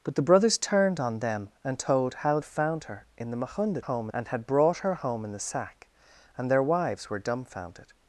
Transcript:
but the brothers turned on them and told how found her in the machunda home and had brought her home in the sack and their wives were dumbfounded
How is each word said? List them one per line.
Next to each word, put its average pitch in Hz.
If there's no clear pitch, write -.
but 143
the 143
brothers 196
turned 196
on 147
them 107
and 131
told 131
how 151
found 160
her 101
in 117
the 120
machunda 175
home 117
and 117
had 117
brought 151
her 190
home 117
in 104
the 101
sack -
and 127
their 135
wives 151
were 104
dumbfounded 101